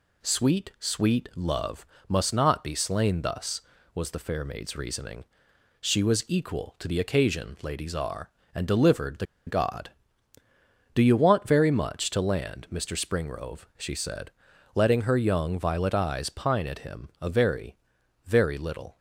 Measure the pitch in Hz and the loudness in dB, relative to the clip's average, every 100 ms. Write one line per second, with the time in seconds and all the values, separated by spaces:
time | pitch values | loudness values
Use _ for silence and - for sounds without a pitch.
0 | _ _ - - 127 190 - _ - - | _ _ -6 0 2 2 -4 _ -8 2
1 | 107 120 - - 85 65 50 - - - | 2 2 -2 -6 -2 -2 -4 -8 -18 -20
2 | _ 95 - 113 151 - 76 76 - 98 | _ 0 2 2 2 2 -4 -6 -2 2
3 | 110 87 69 - - - _ _ _ 85 | 2 2 -2 -6 -8 -10 _ _ _ -6
4 | 82 - - 78 69 53 - 71 62 - | -6 -6 -6 -6 -6 -8 -10 -8 -8 -8
5 | 62 57 - _ _ _ _ _ - 104 | -10 -14 -18 _ _ _ _ _ -2 2
6 | 104 107 - 180 - 76 60 _ 85 85 | 4 2 0 -2 -2 -6 -6 _ -2 -2
7 | - 139 131 78 53 - 73 73 78 82 | 2 2 2 0 -8 -10 -8 -6 -6 -4
8 | 65 - - _ _ - 90 104 160 - | -4 -6 -12 _ _ -6 0 4 6 4
9 | 69 71 95 _ - 92 67 - - _ | -2 -6 -10 _ -4 0 0 -4 -14 _
10 | _ _ _ _ _ _ _ _ _ - | _ _ _ _ _ _ _ _ _ 4
11 | 120 117 170 190 - 147 156 127 76 - | 6 6 6 4 4 4 6 2 -2 -4
12 | - 101 95 92 55 - - 85 - 82 | -2 0 0 0 -4 -10 -8 -8 -6 -6
13 | - 90 76 58 64 - - _ - 69 | -4 -4 -4 -8 -10 -12 -18 _ -8 -6
14 | - - - _ _ _ _ 101 110 120 | -6 -8 -12 _ _ _ _ 2 4 4
15 | 110 127 110 92 80 90 85 82 95 101 | 4 2 2 2 0 -2 0 0 0 0
16 | 87 65 - - 135 123 73 - - 50 | -2 -4 -6 -4 -2 -2 -2 -8 -12 -14
17 | 60 _ 87 104 113 64 55 _ _ _ | -16 _ -2 2 2 0 -8 _ _ _
18 | _ _ - 117 87 71 78 - 64 _ | _ _ 2 4 4 -2 -6 -8 -12 _